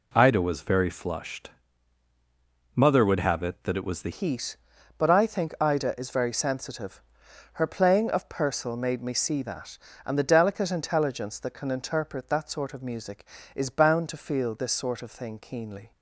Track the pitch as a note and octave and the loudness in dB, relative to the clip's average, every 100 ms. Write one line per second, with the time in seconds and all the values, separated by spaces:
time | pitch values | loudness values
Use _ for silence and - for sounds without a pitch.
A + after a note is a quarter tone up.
0 | _ A2+ B2+ A2+ F2 E2 - F#2+ F2+ - | _ 6 6 6 0 -2 2 2 2 -2
1 | - D#2+ - - - _ _ _ _ _ | -6 -6 -8 -16 -18 _ _ _ _ _
2 | _ _ _ _ _ _ _ - C#3+ C3+ | _ _ _ _ _ _ _ 4 6 6
3 | G2+ F#2+ F#2 E2 F2 - - F#2 F2+ F2 | 4 4 2 0 -2 -4 -4 -4 -4 -6
4 | - - F3+ B2+ - - _ _ _ _ | -6 -4 -4 -4 -8 -12 _ _ _ _
5 | D#3+ F#3 A3 - D#3+ - D#3 C#3+ C3+ - | 4 4 4 -2 -4 0 0 2 0 -4
6 | B2+ C3+ B2 A2+ C#3+ C3+ - B2 G2 - | -4 -2 -2 -2 -2 -4 -8 -10 -10 -12
7 | _ _ - - - - D#3+ - F3+ G3 | _ _ -20 -20 -20 -4 -4 4 4 4
8 | A3+ - - - D3 - B2 A#2+ B2+ B2+ | 2 -2 -4 -2 -2 -2 -6 -2 -2 -2
9 | A#2+ A#2 - D3 B2 E2 - - - - | -4 -4 -2 -4 -4 -10 -14 -20 -20 -14
10 | - C#3+ C3+ E3 F#3 G3 F#3 F3 - D#3+ | -4 -2 4 6 6 0 -2 -2 0 0
11 | D3 B2 G#2 - B2+ - C#3 C3 - D#3+ | 0 -2 -8 -6 -10 -6 -4 -4 -2 -4
12 | D3+ C3+ - D3+ - - C#3 C3 B2+ A#2 | -4 -8 -2 -4 -2 -6 -6 -6 -8 -8
13 | G#2 G2+ - - - - C3+ - D#3 D#3+ | -8 -14 -16 -20 -12 -6 -4 4 4 4
14 | D#3+ D3+ - C#3 A#2+ A2 B2+ - B2+ A#2+ | -2 -10 -4 -2 -2 -4 -4 -2 -4 -6
15 | A#2+ - A#2 G#2+ - B2 A2 G2 G#2+ _ | -10 -10 -10 -10 -10 -10 -8 -12 -16 _